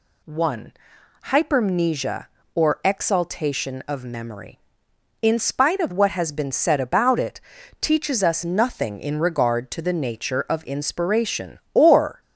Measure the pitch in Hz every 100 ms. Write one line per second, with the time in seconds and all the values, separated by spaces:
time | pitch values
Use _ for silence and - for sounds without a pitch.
0 | _ _ - 151 165 113 95 _ _ -
1 | _ _ - 285 320 269 208 175 170 147
2 | 123 101 - _ _ - 160 - 190 196
3 | - 190 175 - 151 139 139 131 - 139
4 | 123 117 117 104 101 - _ _ _ _
5 | _ _ 220 226 - - 277 370 - 180
6 | 202 185 160 147 139 - - 143 127 185
7 | 247 220 113 - - - - - - 311
8 | - 233 185 160 170 185 254 - 117 104
9 | 143 151 170 151 120 120 131 - 160 175
10 | 131 113 - 131 - 160 - 139 147 -
11 | 175 220 226 - 90 - _ 233 320 202
12 | 98 - _